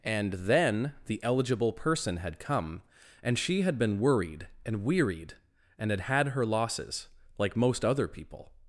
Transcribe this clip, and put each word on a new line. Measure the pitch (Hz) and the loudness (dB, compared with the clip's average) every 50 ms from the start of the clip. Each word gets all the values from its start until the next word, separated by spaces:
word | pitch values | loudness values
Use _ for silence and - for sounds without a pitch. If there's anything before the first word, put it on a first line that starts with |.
| - | -2
And. | 110 110 107 104 98 95 | -2 0 0 0 -2 -2
then | 90 92 98 120 165 175 131 104 107 123 143 - - - | -2 2 4 4 6 6 4 2 0 -2 -4 -6 -10 -6
the | - 113 - - | -6 -6 -2 0
eligible | 117 127 131 127 120 131 101 117 113 107 | 0 2 2 2 2 2 2 2 0 0
person | - - 156 160 - - 110 90 | 0 0 0 0 0 0 -4 -4
had | 85 87 87 80 - | -2 -4 -8 -8 -8
come, | - - 147 117 82 78 80 95 - _ _ - - - - - | -6 -2 -2 -2 -2 -4 -8 -10 -14 _ _ -20 -20 -20 -20 -6
and | - 120 120 | -2 -2 0
she | - - - 185 196 | 0 0 0 0 2
had | 185 185 156 | 2 0 2
been | 113 117 107 101 101 | 2 2 2 2 2
worried | 113 143 139 110 90 80 78 78 - - - - - | 2 4 4 2 0 -2 -6 -12 -14 -16 -16 -12 -6
and | 117 110 104 98 | -4 -4 -2 0
wearied, | 127 180 185 151 104 87 80 80 80 - - _ _ _ _ _ _ _ | 0 2 2 2 2 0 -4 -10 -16 -18 -20 _ _ _ _ _ _ _
and | - 107 107 | -4 -2 -2
had | 104 95 | 0 -2
had | 95 - 131 139 143 139 | -2 0 0 2 2 0
her | 123 135 120 | 0 -2 0
losses, | 110 107 110 117 113 - - - - - - - - - - - - - | 2 2 2 0 0 -2 -8 -8 -8 -10 -12 -12 -14 -20 -20 -20 -20 -2
like | - 104 98 - | -2 -2 0 2
most | 110 120 127 120 - - | 4 4 4 2 2 2
other | 110 135 139 110 | 2 2 2 0
people. | 76 - - 76 - - - - - - - - | -2 -4 -12 -14 -14 -16 -16 -16 -18 -20 -20 -20